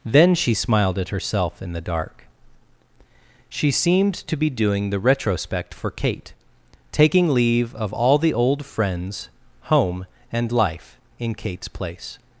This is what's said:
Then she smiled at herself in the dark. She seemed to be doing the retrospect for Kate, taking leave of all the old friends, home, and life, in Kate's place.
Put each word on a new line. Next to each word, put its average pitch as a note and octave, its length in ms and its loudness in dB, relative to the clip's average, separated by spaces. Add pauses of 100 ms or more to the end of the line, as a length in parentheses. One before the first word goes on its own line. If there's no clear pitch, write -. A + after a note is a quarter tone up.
Then D3+ 320 6
she B2 180 0
smiled G#2 440 2
at F#2 120 -4
herself F#2 520 -2
in F2 120 -8
the E2+ 80 -4
dark. - 460 -6 (1200)
She - 200 0
seemed F#3 460 2 (120)
to - 80 -2
be D3+ 140 0
doing G2+ 400 0
the G2 100 -2
retrospect G2 760 -2
for - 180 -6
Kate, - 420 -6 (580)
taking E3 380 4
leave A#2+ 460 2
of G#2+ 180 -6
all B2+ 240 2
the D#3 160 2
old C3+ 320 0
friends, F#2+ 640 -4 (340)
home, F#2 420 0 (260)
and A#2 200 -2
life, G2 440 -2 (240)
in A2+ 160 -4
Kate's - 320 -8
place. - 500 -10 (240)